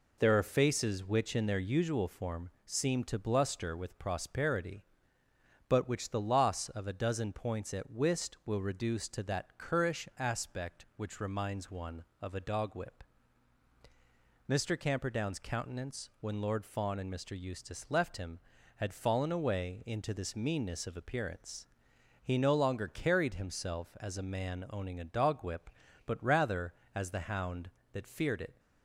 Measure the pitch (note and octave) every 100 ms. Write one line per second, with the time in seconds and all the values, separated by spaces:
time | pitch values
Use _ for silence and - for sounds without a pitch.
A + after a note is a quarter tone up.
0 | _ _ A2+ G#2+ G2 - C#3+ C#3+ A2+ F#2+
1 | F#2+ A2 A2 A#2+ G#2+ G2 F#2 C#3 E3 C#3+
2 | F2+ - F2+ E2+ F2+ _ - - C3+ B2+
3 | A#2+ A2 A2 B2 C#3+ - F2 E2 F2+ -
4 | G2 F2 - B2+ D3+ A2+ F#2 F#2+ _ _
5 | _ _ _ _ _ _ _ B2+ B2 A#2+
6 | - A2+ G#2 C3 B2 - - G#2+ G2 F#2+
7 | A2+ A2+ G#2+ - A#2+ A2 G#2 G2 - A2
8 | D3+ E3+ - - - G#2 G2 F#2+ A2+ A2+
9 | - - G2+ F#2 - - - E3+ E3+ D#3+
10 | - - B2+ A#2 - F#2+ E2+ - - -
11 | G#2 - G2+ G2+ G2+ G2 F#2 F#2 E2+ E2
12 | - _ G2 F#2+ F2+ G#2+ G#2+ F2+ F2+ _
13 | - _ _ _ _ _ _ _ - _
14 | _ _ _ _ - C#3+ - E3 D3+ C3+
15 | C3 A#2 G2+ F#2 - A#2+ - B2+ C3+ -
16 | - _ G#2+ G#2 G#2 A2 - - G2+ G2
17 | F#2+ F#2 - G2 F2+ F2 - F2 - D3
18 | F3 - E2+ E2+ - - - _ G#2 -
19 | A#2 A2+ D3+ E3+ C#3+ F#2+ F2+ F#2+ - A2
20 | G#2+ G2+ F#2 A2 B2 D#3+ G2+ E2 - F2
21 | - B2 F#2+ E2+ - - - _ _ _
22 | _ _ - B2+ C3+ D3 C3+ B2 G2 -
23 | D#3+ F#3 C#3+ F#2 F#2+ - F#2 E2+ E2 -
24 | G#2 F#2+ F#2+ F#2+ F#2 F2+ F#2 G#2 F#2+ F2
25 | E2 A#2 C#3+ D3 F2 E2 - - - -
26 | - A2+ A2 D3+ C3+ F#2 F2 _ _ G2+
27 | F#2 F#2 E2 G2+ F2+ F2 E2+ _ _ G2+
28 | - - D#3 G2 D#2+ - _ _